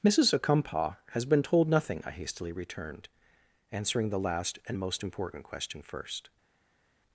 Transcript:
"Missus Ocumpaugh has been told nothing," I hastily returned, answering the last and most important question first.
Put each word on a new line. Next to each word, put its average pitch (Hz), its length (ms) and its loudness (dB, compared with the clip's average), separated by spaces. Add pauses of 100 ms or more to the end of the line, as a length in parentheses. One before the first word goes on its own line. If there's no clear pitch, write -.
"Missus 208 300 6
Ocumpaugh 110 640 2 (140)
has 120 140 -2
been 143 180 4
told 165 260 4
nothing," 151 340 2
I - 80 -10
hastily 80 400 -8
returned, 85 560 -10 (640)
answering 107 380 0
the 101 100 0
last 90 380 -2 (100)
and 98 120 -4
most 92 240 -4
important 90 400 -8
question - 400 -10
first. - 480 -12 (840)